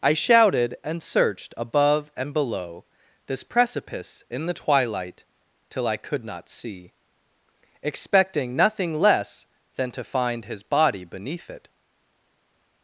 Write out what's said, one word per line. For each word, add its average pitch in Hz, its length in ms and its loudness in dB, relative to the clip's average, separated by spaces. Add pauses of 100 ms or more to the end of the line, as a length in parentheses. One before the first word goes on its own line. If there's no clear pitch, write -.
I 151 100 2
shouted 160 680 4
and 160 200 -4
searched 123 540 0
above 147 600 2
and 139 160 -4
below 98 520 -2 (420)
this - 160 -4
precipice - 880 -2
in 147 160 -4
the 175 60 -4
twilight 113 720 -2 (440)
till 127 160 -4
I 110 120 0
could 127 280 -6
not 92 240 -10
see, 92 440 -8 (920)
expecting 147 720 0
nothing 170 440 0
less 156 460 2 (300)
than 127 160 -2
to 123 120 -8
find 120 420 -2
his 107 180 -10
body 131 420 2
beneath 104 440 -8
it. - 200 -14 (1160)